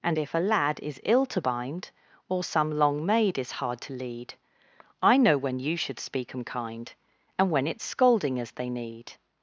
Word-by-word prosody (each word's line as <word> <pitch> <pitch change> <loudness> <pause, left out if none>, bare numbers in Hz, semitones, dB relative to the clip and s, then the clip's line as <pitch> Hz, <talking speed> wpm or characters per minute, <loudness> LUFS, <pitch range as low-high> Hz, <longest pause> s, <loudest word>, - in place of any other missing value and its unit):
And 165 -2 +1
if 155 -1 -3
a - - +3
lad 170 -5 +2
is 150 -3 -8
ill 255 +5 +4
to 190 - -2
bind, 130 +3 -3 0.4
Or 180 0 -1
some 155 -3 0
long 150 +1 +2
maid 210 -5 +3
is 130 -1 -4
hard 120 -1 -3
to 135 - -9
lead, 125 -1 -8 0.7
I 255 - +7
know 230 - +6
when 130 -2 -3
you 155 +6 -1
should - - -4
speak 130 -3 -5
'em 125 -2 -6
kind, 115 -1 -7 0.5
And 190 -2 +3
when 140 0 +2
it's 220 +7 -5
scolding 210 - +3
as 120 - -7
they 125 0 -5
need. 120 -1 -8
145 Hz, 195 wpm, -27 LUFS, 125-180 Hz, 0.7 s, I